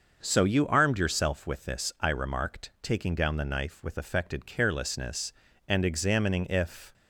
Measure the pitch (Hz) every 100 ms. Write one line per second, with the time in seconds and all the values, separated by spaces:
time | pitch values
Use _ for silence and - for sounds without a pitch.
0 | _ _ - - 95 123 147 131 151 107
1 | 82 - 78 71 - 69 - 64 - -
2 | 80 67 67 65 73 - - _ - 113
3 | - 80 78 76 71 67 71 - 82 80
4 | - 95 - 71 - - 117 73 64 -
5 | 64 - - _ _ _ - 98 92 80
6 | 95 107 104 90 90 92 85 - - _